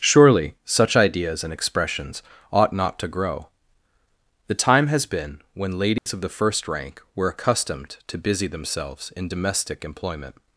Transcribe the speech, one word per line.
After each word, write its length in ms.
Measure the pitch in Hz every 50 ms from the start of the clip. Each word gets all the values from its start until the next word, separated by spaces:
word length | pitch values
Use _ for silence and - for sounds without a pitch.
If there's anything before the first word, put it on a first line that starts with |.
| -
Surely, 520 | - - 147 147 139 120 90 76 71 - _ _
such 320 | - - - 113 - -
ideas 480 | 123 107 95 82 90 87 82 80 80 -
and 80 | 80
expressions 720 | 80 - - - _ 90 85 80 - - 73 71 - - _ - - - _ _ -
ought 180 | 101 107 -
not 260 | - 95 92 - - -
to 100 | - 85
grow. 400 | 82 90 95 92 73 71 - _ _ _ _ _ _ _ _ _ _ _ _ _ _ _ _ _ _ _ _ -
The 60 | 107
time 340 | - - 131 127 139 147 147
has 160 | 151 147 -
been 380 | - 101 85 73 73 71 73 _ _
when 260 | _ 92 98 95 92 90
ladies 360 | 98 107 110 - _ - -
of 80 | 95
the 80 | 90 95
first 380 | - - 107 107 104 - - -
rank 340 | 80 73 69 69 - - _ _ _
were 140 | - 92 92
accustomed 720 | - - - 127 117 - - - 80 69 69 - - - _ -
to 80 | -
busy 320 | 87 - 104 101 90 98 85
themselves 640 | 71 80 76 - - 82 76 69 - - - - -
in 140 | - 92
domestic 580 | 85 90 90 90 98 95 - - - 73 _ -
employment. 540 | 78 76 - - 92 82 76 69 67 - _ _ _ _